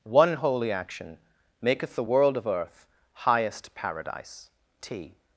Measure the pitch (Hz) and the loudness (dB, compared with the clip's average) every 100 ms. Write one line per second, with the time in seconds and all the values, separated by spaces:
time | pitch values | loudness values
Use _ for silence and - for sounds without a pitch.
0 | 110 127 170 156 147 127 113 95 90 - | 6 6 6 2 -2 -2 -2 -4 -6 -12
1 | 85 80 _ _ _ _ 117 131 156 - | -14 -18 _ _ _ _ -2 -2 -4 -6
2 | 113 131 143 131 107 90 82 _ _ _ | 0 4 4 2 -2 -2 -4 _ _ _
3 | _ - - 117 107 - - - 95 80 | _ -2 2 4 2 -6 -16 -8 -8 -6
4 | 76 - - - - _ _ _ - 107 | -10 -12 -14 -20 -20 _ _ _ -12 -12
5 | 78 _ _ | -12 _ _